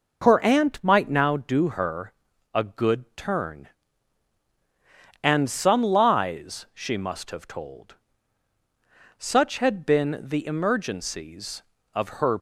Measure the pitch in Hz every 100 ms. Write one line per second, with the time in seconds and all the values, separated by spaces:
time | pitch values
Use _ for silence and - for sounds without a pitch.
0 | _ _ 240 220 214 277 302 - 185 196
1 | - 143 143 147 - 131 165 107 90 80
2 | 95 _ _ _ _ 113 107 - 113 117
3 | 127 - - 190 82 76 69 _ _ _
4 | _ _ _ _ _ _ _ _ _ _
5 | - _ 143 151 135 - 190 240 226 190
6 | 233 151 95 80 - - - - - 107
7 | 95 85 - 85 - - 71 65 - -
8 | _ _ _ _ _ _ _ _ _ _
9 | - _ - 254 285 - 254 202 147 147
10 | 143 147 135 147 151 156 190 233 170 92
11 | - 90 80 85 101 - _ _ _ 104
12 | 104 - 143 110